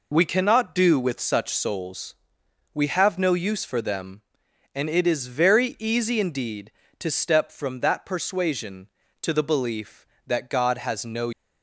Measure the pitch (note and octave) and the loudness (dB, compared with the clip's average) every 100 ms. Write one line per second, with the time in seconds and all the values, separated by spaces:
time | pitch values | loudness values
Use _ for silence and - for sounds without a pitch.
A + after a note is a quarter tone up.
0 | _ D3+ F3 F#3+ F#3+ A#3+ G3 F3+ F3+ D3 | _ 0 2 0 2 2 2 2 4 4
1 | B2 A#2+ - B2 - - A#2 G2+ F#2 F#2 | 2 -2 0 0 0 -4 -2 -4 -6 -10
2 | - _ _ _ _ _ _ D3+ D3 F#3 | -14 _ _ _ _ _ _ -2 0 4
3 | G3+ F3+ F#3 F3+ F#3 G#3+ - B2 G#2+ G2 | 2 4 2 2 0 -4 -4 -4 -2 -4
4 | F#2+ G2 _ _ _ _ _ C#3 D3+ E3+ | -8 -16 _ _ _ _ _ -6 0 2
5 | F3 D3+ B2 B2 F3 A3 B3+ - A3 A3+ | 2 0 -4 2 4 6 2 -4 -2 0
6 | A3 A#3 F#3 C#3 A#2 G#2+ G2+ _ _ _ | 0 -2 -2 -2 -4 -6 -10 _ _ _
7 | E3 - - D#3 D3+ - C#3 B2+ C#3+ F3 | -4 -4 2 2 2 -6 -6 0 0 0
8 | - F#3 - F#3 F3 C3 G#2+ F#2+ F#2+ _ | -4 -6 -4 -2 -2 -2 -8 -12 -18 _
9 | _ _ - D3+ C#3+ D3 B2 A2 G#2 - | _ _ -2 -2 0 0 0 -4 -8 -20
10 | _ _ - A#2+ B2 C3 B2 A#2+ B2 A2 | _ _ -4 -4 0 0 0 0 -4 -6
11 | A#2 A2+ A#2+ A#2 _ _ | -6 -4 -4 -6 _ _